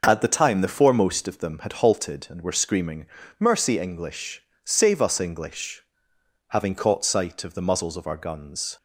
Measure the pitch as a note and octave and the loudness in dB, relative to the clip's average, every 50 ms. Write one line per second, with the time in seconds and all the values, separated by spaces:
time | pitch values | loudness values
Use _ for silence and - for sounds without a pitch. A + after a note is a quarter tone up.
0 | - - G#2+ G#2+ - A2+ - - D#3+ C3+ G#2+ F#2+ F#2 F2+ - - C#3+ C3+ B2+ A#2 | 6 4 4 4 4 0 2 4 4 4 4 2 0 -2 4 6 6 6 6 6
1 | G2 F2+ - - - G2 - _ - E2 D#2 D#2+ - - - - - A#2 G#2 - | 2 2 0 -2 -6 -6 -6 _ -8 -8 -8 -10 -10 -12 -4 4 4 4 4 4
2 | - - C#2+ C#2+ - - E2 E2+ E2 F2 - - - - G#2+ F#2+ F2 E2 D#2+ D#2 | -2 -8 -8 -12 -12 -14 -14 -8 -8 -4 -2 -2 -2 0 0 0 0 -2 -8 -10
3 | D#2 _ - - - - _ _ G#3 A#3 A3+ - - - A#2 D#2+ F2+ F#2 F2 E2 | -14 _ -20 -20 -20 -20 _ _ 2 2 2 2 0 0 0 0 -2 -4 -6 -8
4 | E2+ D#2 - - - - - - _ _ _ _ _ - - - A3 G#3 G3+ D3+ | -8 -8 -8 -10 -12 -12 -14 -16 _ _ _ _ _ -2 2 4 4 4 4 4
5 | A#2+ F#2+ - - F#2+ F2 E2+ E2 D#2 E2 - - - - - - _ _ _ _ | 2 2 2 -2 -2 -4 -4 -8 -10 -10 -10 -10 -10 -10 -12 -16 _ _ _ _
6 | _ _ _ _ _ _ _ _ _ _ - G#2+ G#2 G2 F#2 - - G#2+ G2+ - | _ _ _ _ _ _ _ _ _ _ -2 -2 -2 -2 -4 2 2 2 2 2
7 | - - - G2+ F2+ F2 - - - F2+ - - F#2 F#2 F#2 F2+ F2 E2 D#2+ F2 | 0 0 0 0 -2 -2 -6 -10 -12 -10 -8 -4 0 0 0 0 0 -6 -8 -8
8 | - D#2 D#2 D#2+ - E2+ D#2+ D2+ D2 C#2+ D2 - - - - _ | -8 -8 -8 -6 -8 -8 -8 -8 -12 -12 -10 -8 -8 -8 -10 _